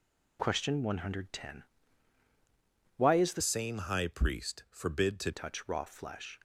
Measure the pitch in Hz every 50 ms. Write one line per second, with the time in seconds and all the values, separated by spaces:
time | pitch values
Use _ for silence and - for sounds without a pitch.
0 | _ _ _ _ _ _ _ - - - - - - 143 143 147 127 107 101 92
1 | 87 98 98 98 92 - - - - 73 73 69 - _ _ _ _ _ _ _
2 | _ _ _ _ _ _ _ _ _ _ _ _ _ _ _ _ _ _ _ -
3 | 123 143 165 170 180 170 - 165 - - - 113 113 117 117 107 92 95 95 92
4 | 90 85 _ - - 71 65 57 - - - - - _ _ - - 90 76 87
5 | 95 98 104 98 - 92 82 - - 78 - - - - 87 76 71 - - -
6 | - 71 90 - - - - _